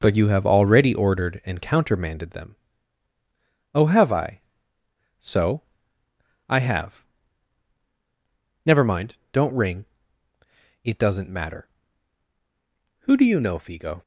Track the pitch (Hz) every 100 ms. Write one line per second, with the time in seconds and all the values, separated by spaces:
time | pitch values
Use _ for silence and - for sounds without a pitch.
0 | 107 104 104 98 101 101 101 117 135 110
1 | 98 92 90 - - 87 - 160 156 95
2 | 82 78 82 - 90 _ _ _ _ _
3 | _ _ _ _ _ _ _ 147 151 214
4 | 156 87 80 - _ _ _ _ _ _
5 | _ _ - 98 87 151 _ _ _ _
6 | _ _ _ _ - 131 127 90 87 _
7 | _ _ _ _ _ _ _ _ _ _
8 | _ _ _ _ _ _ 160 147 120 87
9 | 110 - _ 131 143 127 95 90 - _
10 | _ _ _ _ _ _ _ _ - 107
11 | 104 98 95 92 78 80 _ _ _ _
12 | _ _ _ _ _ _ _ _ _ _
13 | - 277 254 190 107 85 - 85 80 76